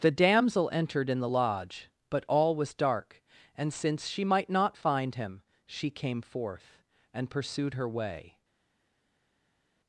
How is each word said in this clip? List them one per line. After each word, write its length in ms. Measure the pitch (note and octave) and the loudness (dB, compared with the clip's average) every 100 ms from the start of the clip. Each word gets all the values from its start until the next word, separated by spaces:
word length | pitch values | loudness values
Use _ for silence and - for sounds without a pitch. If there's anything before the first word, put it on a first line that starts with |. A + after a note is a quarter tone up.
The 100 | D#3+ | 4
damsel 560 | C#3+ F3+ A3 A#3+ G#3 E3 | 6 6 6 4 2 0
entered 380 | E3 E3 D3 C3+ | 0 0 0 0
in 80 | B2+ | 0
the 100 | B2 | 2
lodge, 600 | B2+ A#2+ G2 F#2 - - _ _ | 2 2 0 -6 -14 -18 _ _
but 160 | C#3+ - | -4 2
all 280 | D3 D#3+ | 2 4
was 200 | D#3 D3 | 2 -2
dark, 480 | - C#3+ A2 - - _ - - - | 0 0 0 -4 -20 _ -20 -18 -4
and 160 | D3 | -4
since 320 | - D#3 D#3 | 0 -2 -2
she 180 | - - | -4 -4
might 240 | G3 G3 - | 0 0 2
not 300 | F#3+ G3+ | 0 0
find 400 | - D#3 C3+ C3 | 0 0 0 -2
him, 260 | B2 G#2 F#2+ _ _ | -4 -6 -8 _ _
she 240 | _ - D3 | _ -6 -6
came 320 | - C3+ A#2+ | -4 -4 -4
forth, 600 | - C3 A2 F2+ - - _ _ _ | -6 -6 -6 -8 -16 -20 _ _ _
and 180 | A#2+ B2+ | -6 -4
pursued 440 | C#3+ C3 - C#3+ | -4 -4 -4 -4
her 120 | C3 A#2+ | -2 -4
way. 520 | A2+ G#2+ D#2+ E2 _ _ _ _ _ _ _ _ _ _ _ _ _ _ _ | -4 -4 -8 -14 _ _ _ _ _ _ _ _ _ _ _ _ _ _ _